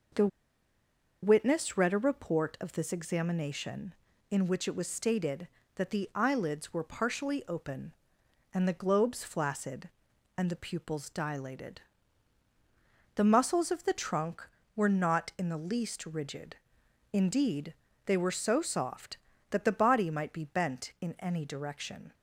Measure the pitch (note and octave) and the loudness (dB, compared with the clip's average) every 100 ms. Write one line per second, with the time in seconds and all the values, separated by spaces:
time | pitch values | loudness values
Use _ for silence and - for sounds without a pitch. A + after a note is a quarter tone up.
0 | _ - G3+ _ _ _ _ _ _ _ | _ 2 2 _ _ _ _ _ _ _
1 | _ _ F#3+ G#3+ A#3 D#4+ - - F3 G3+ | _ _ 6 6 6 0 0 2 4 4
2 | C4+ C4+ - D#3+ D#3 - F#3 - D#3+ F3+ | 2 0 0 0 0 -4 -6 -4 -4 -6
3 | E3 F3 E3+ E3+ D3 D3 - - F#3+ - | -2 -2 0 -2 -2 -6 -8 -8 -10 -14
4 | _ _ _ G3+ F3+ F#3 - F3+ F3 - | _ _ _ 0 2 0 -2 -4 -6 -4
5 | A3+ A3+ D#3+ C#3+ F3+ _ _ - F#3 G#3 | -2 0 -2 -6 -12 _ _ -6 -4 -2
6 | F#3+ G3+ B3 C#4 E3 D3 - E3+ D#3+ - | -4 0 2 2 0 -4 -4 -6 -6 -2
7 | A#3 - C#4 C#4+ - E3+ - C3 C#3 _ | -2 -2 -4 -4 -4 -8 -6 -10 -12 _
8 | _ _ _ _ _ F#3 F#3 F3 F#3 G3+ | _ _ _ _ _ 0 0 0 2 4
9 | A#3 - - - D3 D3 C3+ C3 - _ | 4 -2 -6 -2 -2 -2 -8 -10 -14 _
10 | _ _ _ - F3+ E3+ - E3+ - D3+ | _ _ _ -2 -2 -2 -6 -8 -4 -6
11 | - - D3+ C#3+ C3 C3 - - _ _ | -6 -6 -4 -4 -8 -12 -14 -16 _ _
12 | _ _ _ _ _ _ _ _ _ _ | _ _ _ _ _ _ _ _ _ _
13 | _ - G#3 A3 - F4 E4 E4+ - - | _ 2 6 6 6 2 2 0 0 -2
14 | - D#3+ D#3+ E3 - _ _ - G#3 F#3+ | -2 -2 -2 -8 -18 _ _ 0 4 4
15 | F3 E3 - - F3 D#3+ E3 A#3+ A3 - | 4 2 0 -4 -2 -2 -2 -2 -2 -6
16 | E3 D#3+ C#3+ - - - _ _ _ _ | -6 -6 -6 -10 -14 -18 _ _ _ _
17 | _ G3+ F#3+ C4 C#4 D3 D#3 - _ _ | _ 2 4 4 2 0 -6 -16 _ _
18 | - F#3+ F3+ - - B3+ E4+ F3 B2+ - | 0 2 2 0 2 2 2 -2 -4 -6
19 | - - _ _ _ G#3 - G3+ A3 B3+ | -16 -18 _ _ _ 2 2 4 4 6
20 | E3+ D3+ D#3 E3+ D3+ F#3 E3 B2+ - _ | 2 -2 -6 -8 -4 0 0 -2 -10 _
21 | F3 - F3+ F3 D3 C#3 D3 - - - | -8 -6 -4 -4 -4 -6 -8 -8 -12 -12
22 | - _ | -18 _